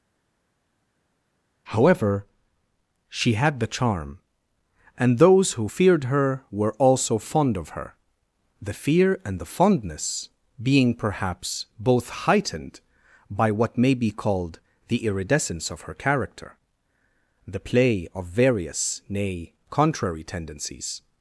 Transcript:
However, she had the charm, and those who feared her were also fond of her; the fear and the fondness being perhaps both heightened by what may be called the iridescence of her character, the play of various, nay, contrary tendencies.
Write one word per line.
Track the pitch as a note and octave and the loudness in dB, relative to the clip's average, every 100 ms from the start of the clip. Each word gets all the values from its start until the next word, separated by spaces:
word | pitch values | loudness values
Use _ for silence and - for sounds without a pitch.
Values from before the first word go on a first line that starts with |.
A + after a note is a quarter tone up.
| _ _ _ _ _ _ _ _ _ _ _ _ _ _ _ _ - | _ _ _ _ _ _ _ _ _ _ _ _ _ _ _ _ -4
However, | G#2+ D3 E3 G#2 G2+ - _ _ _ _ _ _ _ _ | 4 4 4 0 -2 -6 _ _ _ _ _ _ _ _
she | - B2+ | -2 0
had | G#2 D3+ C3+ | 2 0 0
the | - | -6
charm, | - B2 F#2 D2 C#2 _ _ _ _ _ _ _ - | -2 0 0 -6 -16 _ _ _ _ _ _ _ 0
and | B2 A#2+ | 0 6
those | F3 F#3+ F#3+ | 8 8 4
who | - G#2 | -4 -6
feared | - F#3 E3+ | 2 4 4
her | B2+ C#3+ C3+ C3 _ | 0 0 0 -2 _
were | G2+ G#2 | -2 -2
also | - C3 C3 - A2 | 4 4 4 0 -2
fond | - D#3 C#3 F#2 | 0 0 0 0
of | D#2 - | -6 -10
her; | - _ _ _ _ _ _ _ | -12 _ _ _ _ _ _ _
the | G#2 | -10
fear | - - E3+ F#3+ F#3+ | -6 0 4 2 0
and | - F#2 | -6 -8
the | F2+ | -10
fondness | - F#3+ E3+ F#2 D2+ - - - _ _ - | 2 4 4 -2 -8 -8 -10 -12 _ _ -6
being | A#2+ C#3 B2 A#2 | 2 4 4 2
perhaps | G#2+ - G2 F2+ - - - - | -4 -2 -6 -6 -10 -10 -14 -4
both | G#2+ B2 - - - | 2 2 0 -6 0
heightened | G3+ G3+ D#2+ C2+ - _ _ _ _ _ | 0 0 -10 -12 -16 _ _ _ _ _
by | G2+ A2 | 0 0
what | G#2 A2+ - | 2 0 2
may | B2+ | 2
be | B2+ A2+ | 2 -2
called | - A2+ F#2+ F2 D#2+ _ _ - | -2 -2 -2 -4 -12 _ _ -6
the | A#2+ | -2
iridescence | G#2+ G2 F#2+ C#3+ - E2+ - | -2 -4 0 0 0 -6 -8
of | E2+ | -10
her | - | -14
character, | - C3+ C#3+ F#2+ - - _ _ _ _ _ _ _ _ _ - | -6 -2 -2 -4 -10 -20 _ _ _ _ _ _ _ _ _ -12
the | F#2+ | -12
play | - A#2+ B2+ G2+ D#2+ | 0 2 4 0 -4
of | F#2+ F2+ | -12 -6
various, | F#2 C3 A2+ D#2 - - - - | 2 2 2 -4 -6 -6 -8 -8
nay, | G2 G2+ F2+ E2 _ _ | -4 -4 -6 -12 _ _
contrary | - D#3 - G2+ D#2+ | 0 0 0 -6 -6
tendencies. | D#2 F2+ D#2+ D2 - C2 - - _ _ | -8 -10 -10 -12 -14 -12 -12 -14 _ _